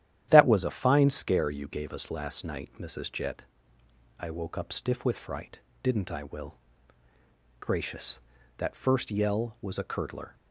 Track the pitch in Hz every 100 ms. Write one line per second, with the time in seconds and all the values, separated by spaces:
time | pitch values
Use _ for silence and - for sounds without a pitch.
0 | _ _ _ 151 151 101 87 - 127 143
1 | 143 - - 92 76 73 73 76 76 71
2 | - 80 73 - 82 71 - - 85 -
3 | 71 - 69 65 - _ _ _ _ _
4 | _ - 85 82 82 - 87 - - 123
5 | 131 - - 73 - - _ _ 127 117
6 | 90 73 73 78 73 - _ _ _ _
7 | _ _ _ _ _ _ - 90 - -
8 | - - - - - - 87 - 131 131
9 | - 104 104 104 117 - 98 92 95 -
10 | 76 71 71 - _